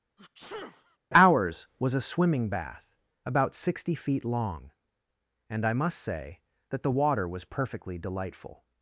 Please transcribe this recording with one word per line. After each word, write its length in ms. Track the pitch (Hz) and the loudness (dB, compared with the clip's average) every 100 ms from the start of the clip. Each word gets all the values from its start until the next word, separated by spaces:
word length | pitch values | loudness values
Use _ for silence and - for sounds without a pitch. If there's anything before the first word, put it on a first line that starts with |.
| _ _ 196 - - 427 285 - _ _ _ | _ _ -20 -20 -12 -12 -12 -16 _ _ _
Ours 520 | 175 185 143 90 80 - _ | 8 8 8 2 -4 -16 _
was 140 | 127 | 0
a 80 | 131 | 0
swimming 480 | - - 175 143 110 | -2 2 2 2 0
bath, 480 | 95 73 - - _ _ _ - | -2 -6 -14 -20 _ _ _ -2
about 260 | 135 135 | 0 0
sixty 420 | - - 175 - | 0 -2 -2 -4
feet 300 | 156 - 139 | -4 -2 -2
long; 460 | 117 120 110 78 64 _ _ _ _ _ _ _ _ | -2 -2 -2 -6 -14 _ _ _ _ _ _ _ _
and 160 | 110 | -2
I 120 | 110 | 0
must 240 | 120 170 - | 0 0 -2
say 420 | - 82 69 87 _ _ _ | -4 -6 -8 -16 _ _ _
that 140 | 135 | -4
the 80 | 143 | 0
water 360 | 131 147 123 90 | 2 2 2 0
was 200 | 92 - | -4 -6
perfectly 520 | - 127 107 - 90 | -4 -4 -6 -8 -8
delightful. 680 | 92 95 92 - - - _ _ | -6 -6 -6 -10 -18 -18 _ _